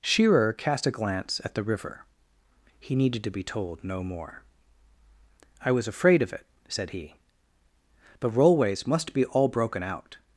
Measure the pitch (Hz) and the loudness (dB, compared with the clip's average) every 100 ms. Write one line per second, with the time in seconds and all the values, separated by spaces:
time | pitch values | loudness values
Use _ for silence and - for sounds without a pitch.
0 | - - 220 160 110 - - 139 139 - | 0 4 6 6 4 -2 -4 -2 -2 -2
1 | 104 95 - - - - 104 107 - - | -4 -4 -4 -8 -6 -6 -4 -4 -6 -16
2 | - _ _ _ _ _ _ _ - 131 | -20 _ _ _ _ _ _ _ -4 0
3 | 131 120 104 95 - 113 92 80 95 92 | 0 0 -6 -8 -8 -6 -6 -8 -8 -6
4 | 92 87 78 - _ _ _ _ _ _ | -6 -8 -10 -16 _ _ _ _ _ _
5 | _ _ _ _ _ _ 131 127 110 - | _ _ _ _ _ _ 0 0 -2 2
6 | 180 175 120 - _ _ _ - 95 92 | 6 6 2 -6 _ _ _ -8 -8 -8
7 | 73 _ _ _ _ _ _ _ _ _ | -12 _ _ _ _ _ _ _ _ _
8 | - _ 123 113 160 165 107 98 127 160 | -20 _ 0 6 6 6 2 0 -2 -2
9 | - 135 127 131 135 120 113 98 90 92 | -2 -2 0 2 2 2 -2 -2 -6 -8
10 | _ - _ | _ -20 _